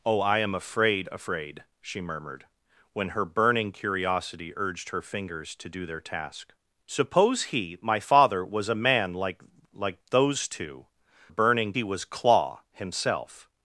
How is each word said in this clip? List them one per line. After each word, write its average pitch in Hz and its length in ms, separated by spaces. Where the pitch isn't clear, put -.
"Oh, 110 160
I 101 180
am 104 160
afraid 101 560
afraid," 80 520
she - 200
murmured, 76 440
when 98 160
her 101 160
burning 110 460
curiosity 92 840
urged 92 340
her 92 120
fingers 87 560
to - 120
do 90 160
their 80 160
task. - 520
"Suppose 208 580
he 87 380
my 110 180
father 120 460
was 104 240
a 113 60
man 110 380
like 92 280
like 98 260
those 139 380
two 71 400
burning 110 460
he 117 120
was 95 200
Claw, 95 580
himself!" - 760